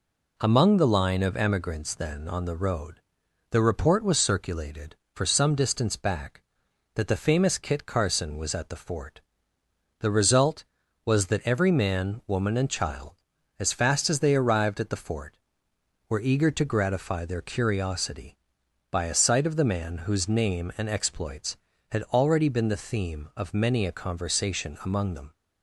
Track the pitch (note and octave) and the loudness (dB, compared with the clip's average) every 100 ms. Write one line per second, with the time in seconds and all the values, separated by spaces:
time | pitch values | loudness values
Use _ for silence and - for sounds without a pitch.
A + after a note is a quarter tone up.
0 | _ _ _ _ A2 A#2 F#3+ G3+ C#3 G2+ | _ _ _ _ 4 6 6 6 4 4
1 | F#2 F#2+ F#2+ - G#2 G2 F2 D#2 D2+ - | 2 2 0 0 0 0 -2 -8 -8 -8
2 | E2+ D2+ E2+ F2+ F2 E2 F#2+ E2+ F2 - | -8 -8 -6 -4 -4 -2 -2 -2 -8 -18
3 | _ _ _ _ _ A#2 A2+ G#2 D#3 G3+ | _ _ _ _ _ 2 2 4 2 2
4 | G#3+ E3+ - G2 - E2 D2 D#2 D#2 - | 2 0 2 0 -2 -8 -8 -12 -14 -18
5 | _ - F#2+ - C#3+ C#3+ C3+ - A2+ - | _ -6 -2 2 2 2 0 0 -2 -2
6 | G2+ E2 C2 - _ _ _ _ _ - | -4 -4 -8 -16 _ _ _ _ _ -6
7 | G#2+ G#2+ - D#3+ F#3 - - C#3+ - B2+ | -2 0 2 4 2 0 -4 -4 -2 0
8 | G2 - E2 D2+ D#2 F2 D#2+ E2 - E2 | 0 -2 -4 -6 -6 -6 -8 -14 -10 -10
9 | C#2+ - _ _ _ _ _ _ _ _ | -10 -18 _ _ _ _ _ _ _ _
10 | G#2+ G#2 G2+ B2+ C#3+ - - _ _ _ | 0 2 6 6 4 -2 -20 _ _ _
11 | - A2 F#2+ G#2 - B2 F#3+ D#3+ G2 F#2+ | 2 2 2 0 0 2 4 4 2 0
12 | F#2 G#2+ - F#2+ G2+ A2+ C3+ - D#2+ C#2 | -2 -6 -2 0 0 0 -2 -2 -4 -4
13 | C#2 _ _ _ _ _ G#2 - B2 C#3+ | -14 _ _ _ _ _ -6 0 0 2
14 | - D3 D3+ C#3 B2 A2 G#2+ G#2 A2 - | 0 2 2 4 4 2 2 -2 -6 -6
15 | - D#2 D2 _ _ _ _ _ _ _ | -6 -10 -10 _ _ _ _ _ _ _
16 | _ A2 B2+ C#3 D#3+ - D3 A2 F#2+ F#2+ | _ -2 0 2 2 0 0 2 0 -2
17 | - F2+ E2+ F2+ - - A#2 G2 F#2+ F#2+ | -4 -6 -4 -6 -6 -2 0 0 -2 -4
18 | - E2 - _ _ _ _ _ _ F#2 | -6 -8 -14 _ _ _ _ _ _ -2
19 | E2+ D#2+ - B2 D#3 D#3 C3+ F2+ E2 F2 | 0 2 4 2 2 0 0 0 -4 -6
20 | F2 G2+ F2+ A2+ A2 F2 F2 - A2 G#2 | -2 -2 0 0 0 -2 -6 -6 -4 -4
21 | - - D#2+ C#2 - - _ _ _ A2 | -4 -6 -8 -8 -10 -12 _ _ _ -6
22 | G#2+ B2 D3 D#3+ D3+ A#2+ A2+ G#2 - A2+ | 0 2 4 4 2 2 0 -2 -4 -4
23 | F2 D#2 D2 - G2 G#2 A2+ B2 F#2 - | -4 -6 -10 -8 -4 0 2 2 -2 -4
24 | F#2 F2 E2+ - G2+ F2+ - D2 F#2 G2+ | -6 -6 -4 -2 -2 -4 -8 -8 -2 0
25 | G2+ D#2 C#2+ _ _ _ | -2 -4 -12 _ _ _